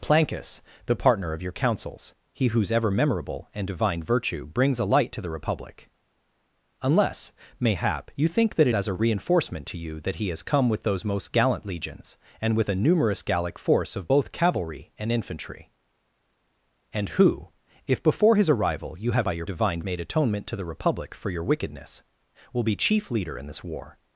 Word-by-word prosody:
Plancus, 155 -1 +3 0.3
the 120 - +3
partner 105 -10 +2
of 80 - -6
your 90 0 -5
counsels? - - -2 0.2
He, 130 - +1
whose 115 -2 +1
ever 115 -1 +2
memorable 100 - -1
and 100 -2 -4
divine 85 -3 -1
virtue 115 -6 -1
brings 130 - +2
a 120 - +1
light 135 -4 +3
to 120 - -5
the 90 - -6
republic: 80 -1 -7 0.9
(unless, - - +3 0.3
mayhap, - - 0
you 150 +3 +3
think 225 +6 +1
that 155 - +6
it 120 -3 +3
as 100 -1 +1
a 95 - -1
reinforcement 115 - +1
to - - -4
you 80 -2 -8
that 95 +5 -4
he 105 -4 -2
has 80 -1 +2
come 140 -4 +2
with 110 -2 -1
those 100 -4 -1
most 100 -2 -1
gallant - - +3
legions, 85 -5 -5 0.2
and 110 0 +2
with 110 -1 +1
a 100 - +1
numerous 115 - +3
Gallic 85 0 -2
force - - +2
of 95 -4 -7
both 140 +6 +2
cavalry 90 - -1
and 110 +2 -3
infantry); 120 -2 -5 1.2
and 105 -2 -2
who, 195 - +3 0.4
if - - +1
before 220 +1 +5
his 205 -3 +5
arrival 105 - 0
you 120 +4 -2
have 120 -4 +1
by 95 - -1
your 85 0 -6
divine 95 -3 -1
made 90 -2 -4
atonement 110 - -1
to 115 - -4
the 95 - -6
republic 80 - -3
for - - -6
your 85 -2 -4
wickedness, - - -1 0.5
will 120 -1 -1
be 110 -2 +1
chief 215 -4 +2
leader 95 - -3
in 70 - -10
this 75 - -4
war. - - -10
105 Hz, 190 wpm, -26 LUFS, 90-125 Hz, 1.2 s, that